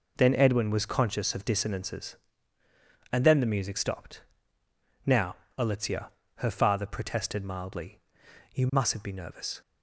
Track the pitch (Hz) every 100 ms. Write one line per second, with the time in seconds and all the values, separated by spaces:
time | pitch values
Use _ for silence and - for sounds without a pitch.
0 | _ - 127 131 139 123 107 107 - -
1 | 113 104 95 101 - 107 - 95 98 90
2 | - - _ _ _ _ _ _ _ _
3 | _ 123 139 156 117 104 95 101 - -
4 | - - _ _ _ _ _ _ _ _
5 | - 123 90 - _ - 113 104 - 92
6 | - _ _ - 98 - 110 101 101 -
7 | - 110 - 104 98 92 92 90 82 -
8 | _ _ - - _ - 127 135 123 110
9 | 104 95 87 - - - _ _